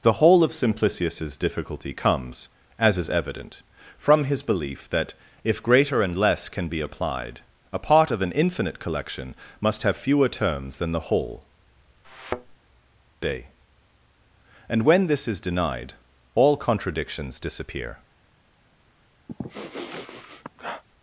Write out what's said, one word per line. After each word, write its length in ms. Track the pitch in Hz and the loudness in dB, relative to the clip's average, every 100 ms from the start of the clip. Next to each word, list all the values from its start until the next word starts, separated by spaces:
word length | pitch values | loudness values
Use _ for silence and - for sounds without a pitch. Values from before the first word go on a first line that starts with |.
The 100 | 117 | 4
whole 300 | 107 160 180 | 6 8 8
of 100 | 160 | 4
Simplicius's 840 | - 120 110 104 - 85 - 78 - | 2 0 2 0 2 -2 -2 -8 -2
difficulty 560 | 87 - 78 76 71 | -2 -2 -8 -8 -8
comes, 560 | 67 110 78 64 - - _ _ - | -2 0 0 -4 -10 -14 _ _ 0
as 180 | 113 92 | 2 2
is 120 | 82 | 0
evident, 520 | 85 - - - - _ _ - - | -2 -2 -10 -14 -18 _ _ -20 -4
from 260 | - 151 | 4 4
his 180 | 139 135 | 4 -2
belief 480 | 127 95 73 69 - | 0 -2 -2 -8 -4
that, 240 | 85 78 - - _ | -2 -2 -8 -20 _
if 180 | 113 104 | -4 -2
greater 400 | - 127 143 127 | 4 4 6 0
and 160 | 95 87 | 0 2
less 320 | 104 87 - | 2 2 -2
can 180 | - 85 | -4 -4
be 140 | 80 | -2
applied, 600 | 73 - 82 65 60 60 _ _ _ | -4 -4 -4 -4 -8 -14 _ _ _
a 80 | 95 | -8
part 320 | - 156 156 | 4 4 4
of 120 | 110 | 0
an 100 | 92 | 0
infinite 480 | 87 180 180 95 - | 2 0 0 -4 -4
collection 560 | 90 76 - - 65 - - - | -4 -4 -6 -10 -10 -14 -20 -2
must 220 | 107 - | -2 2
have 160 | 104 92 | 0 0
fewer 300 | - 143 131 | 2 4 2
terms 500 | - 95 71 67 - | 2 0 0 -6 -6
than 140 | 82 | -2
the 160 | 82 - | -2 0
whole; 380 | 101 62 57 _ _ _ _ _ _ - - - - - - _ _ _ _ _ _ | -2 -2 -10 _ _ _ _ _ _ -20 -20 -8 -8 -8 -20 _ _ _ _ _ _
day 280 | 80 65 60 _ _ _ _ _ _ _ _ _ _ - - | -4 -4 -10 _ _ _ _ _ _ _ _ _ _ -20 -4
and 140 | 113 | 2
when 240 | 120 180 180 | 4 4 4
this 200 | 143 - | 0 0
is 140 | 98 | -4
denied, 540 | 90 87 82 62 65 - _ _ _ | -2 0 -2 -4 -10 -18 _ _ _
all 220 | - 139 143 | 4 4 4
contradictions 840 | - 107 95 78 71 - 69 - | 0 0 -2 -4 -6 -8 -10 -8
disappear. 580 | 80 - 69 69 58 55 _ _ _ _ _ _ _ _ _ _ _ _ - - - - - - - 165 - - - - - _ - - _ _ | -6 -6 -8 -8 -10 -14 _ _ _ _ _ _ _ _ _ _ _ _ -20 -14 -12 -12 -12 -12 -10 -12 -14 -18 -20 -18 -18 _ -12 -12 _ _